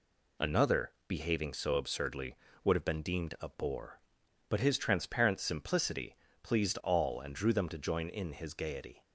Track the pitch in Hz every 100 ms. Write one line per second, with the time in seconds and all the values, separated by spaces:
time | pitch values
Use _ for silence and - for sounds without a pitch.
0 | _ _ _ _ 78 87 135 82 60 _
1 | _ 80 80 80 76 - - 71 67 -
2 | 69 67 65 - - - 98 87 87 80
3 | 76 90 82 - 76 - 76 64 55 -
4 | _ _ _ _ _ 101 131 131 - 92
5 | - - 117 98 - 80 - 180 - 67
6 | 58 - _ _ - 117 101 - - 87
7 | 71 60 71 69 104 104 87 80 73 82
8 | 82 90 87 - 80 - 78 69 65 -
9 | _